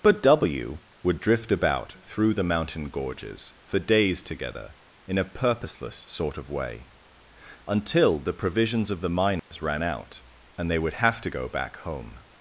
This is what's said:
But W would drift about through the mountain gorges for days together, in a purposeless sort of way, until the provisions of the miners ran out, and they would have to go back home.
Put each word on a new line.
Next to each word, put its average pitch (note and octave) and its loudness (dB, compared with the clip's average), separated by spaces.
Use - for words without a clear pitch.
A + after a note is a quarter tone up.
But G3+ 6
W E2 4
would F2 2
drift A2+ 2
about D2 0
through G#2+ 2
the G2+ 0
mountain E2 -2
gorges B1+ -8
for G2 0
days G2+ 4
together, A#1+ -8
in F#2 0
a F#2 2
purposeless - -4
sort D2+ -4
of C2+ -12
way, B1 -6
until G#2 4
the C#2+ -4
provisions G#2+ 0
of E2+ -4
the F2+ -2
miners F2+ 0
ran D2+ -2
out, D#2 -6
and E2 -2
they E2 2
would D#2+ 0
have A#2 2
to F2+ -4
go C2+ -4
back C2 -6
home. A#1+ -10